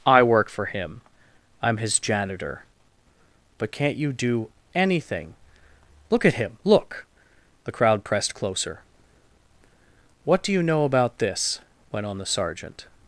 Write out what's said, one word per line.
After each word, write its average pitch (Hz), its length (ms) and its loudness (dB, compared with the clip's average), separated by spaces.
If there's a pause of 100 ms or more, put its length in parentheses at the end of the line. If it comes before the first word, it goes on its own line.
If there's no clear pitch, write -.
"I 131 180 8
work 113 260 4
for 104 160 -6
him. 95 360 -8 (600)
I'm 113 160 0
his 110 220 -2
janitor. 95 600 -4 (960)
But 110 120 -6
can't 143 260 -2
you 147 140 -4
do 120 380 -2 (240)
anything? 165 600 -2 (760)
Look 233 160 0
at 165 80 6
him! 113 300 -4
Look!" - 420 2 (600)
The - 80 -8
crowd 110 320 2
pressed - 300 -4
closer. 95 480 -8 (1400)
"What 180 200 2
do 202 100 -2
you 180 100 2
know 156 220 2
about 127 340 0
this?" - 420 -4 (300)
went 104 160 -6
on 98 120 -8
the 95 80 -10
sergeant. - 580 -6 (240)